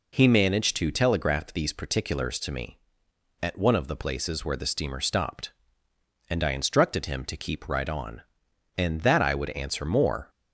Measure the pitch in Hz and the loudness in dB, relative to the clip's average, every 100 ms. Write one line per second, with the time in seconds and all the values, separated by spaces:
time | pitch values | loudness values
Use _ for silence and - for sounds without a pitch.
0 | _ - 131 113 95 98 - - 78 - | _ 6 8 8 6 2 0 0 -2 2
1 | 127 95 78 73 - 87 76 - - - | 2 4 2 0 -2 -4 -4 -6 -2 -2
2 | - 71 64 - - 65 57 - _ _ | -2 -2 -2 -4 -6 -6 -8 -12 _ _
3 | _ _ _ _ 87 - 107 107 69 76 | _ _ _ _ -8 0 2 2 0 -6
4 | 76 65 - 80 78 67 76 - 76 65 | -4 -4 -4 -4 -4 -2 -2 -4 -4 -4
5 | - 98 76 - - _ _ _ _ _ | -2 0 -2 -6 -16 _ _ _ _ _
6 | _ _ _ 85 78 67 - 139 160 92 | _ _ _ -2 0 0 0 2 2 0
7 | - 67 67 71 - 80 - 69 71 76 | -4 -6 -6 -8 -6 -6 -4 -4 -2 -4
8 | 57 57 _ _ _ _ _ - 87 80 | -8 -12 _ _ _ _ _ -2 -2 2
9 | 120 156 71 69 71 71 67 - 73 113 | 2 4 2 0 -4 -4 -6 -4 0 2
10 | 117 53 - _ _ | 2 0 -8 _ _